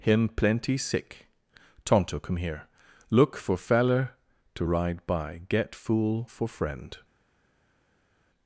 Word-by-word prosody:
"Him 110 0 +4
plenty 115 +4 +1
sick. - - -4 0.6
Tonto - - +3
come 90 - -4
here, 80 -4 -6 0.4
look - - +6
for 95 - -1
feller 125 +7 +2 0.4
to 85 - -3
ride 85 +1 -1
by. 85 -1 -4
Get 110 +1 0
fool 110 +1 0
for 115 - -5
friend." 75 - -7
105 Hz, 115 wpm, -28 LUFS, 85-115 Hz, 0.6 s, look